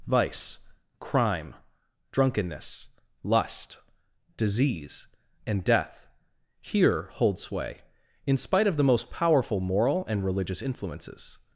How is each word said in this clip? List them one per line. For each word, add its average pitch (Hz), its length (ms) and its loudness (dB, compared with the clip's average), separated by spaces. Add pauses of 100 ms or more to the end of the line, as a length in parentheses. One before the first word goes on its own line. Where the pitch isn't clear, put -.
Vice, 113 500 0 (420)
crime, 98 560 -2 (560)
drunkenness, 104 800 -2 (320)
lust, - 560 0 (580)
disease, 104 720 0 (380)
and 101 180 -2
death, - 460 0 (500)
here 117 440 2 (100)
hold 101 260 2
sway, 69 420 -6 (440)
in 135 100 2
spite 190 300 2
of 175 120 0
the 143 60 2
most 127 280 2
powerful 143 480 2
moral 107 480 0
and 101 180 -2
religious 92 380 -2
influences. - 760 -8 (140)